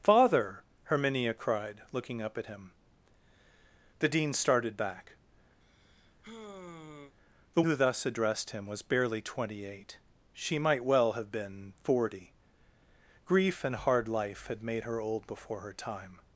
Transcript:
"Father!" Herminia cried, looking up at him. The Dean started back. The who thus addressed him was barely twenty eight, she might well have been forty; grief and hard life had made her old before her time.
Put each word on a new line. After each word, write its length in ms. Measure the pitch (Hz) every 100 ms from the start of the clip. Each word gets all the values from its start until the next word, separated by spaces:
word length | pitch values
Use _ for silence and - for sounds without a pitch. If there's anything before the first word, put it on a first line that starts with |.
"Father!" 600 | - 220 254 151 101 95 _ _ -
Herminia 480 | 147 139 135 120 113
cried, 460 | - 107 107 104 -
looking 300 | 131 - 120
up 160 | 107 -
at 80 | 110
him. 260 | 101 95 _ _ _ _ _ _ _ _ _ _ _ _ _
The 100 | 151
Dean 240 | 156 151
started 420 | 135 - 127 117
back. 440 | 107 104 90 - - _ _ _ _ _ _ _ _ _ _ 214 226 214 196 180 165 156 147 143 _ _ _ _
The 80 | -
who 140 | 165
thus 300 | 139 131 120
addressed 460 | 135 113 110 110 -
him 160 | 110 101
was 160 | 104
barely 400 | - 127 123 110
twenty 420 | - - 110 104
eight, 340 | 101 101 98 - _ _ _
she 240 | - - 151
might 260 | 156 139
well 300 | 127 135 117
have 180 | 113 104
been 420 | 110 101 98 98 -
forty; 520 | - 127 113 95 90 _ _ _ - _ _ _ _ -
grief 400 | - 185 190 -
and 120 | 135 120
hard 340 | - 123 113
life 380 | 113 104 101 -
had 140 | 110
made 220 | 113 113
her 160 | 110 113
old 260 | 107 110 -
before 360 | 104 - 107
her 100 | 101
time. 480 | - 113 101 95 90 _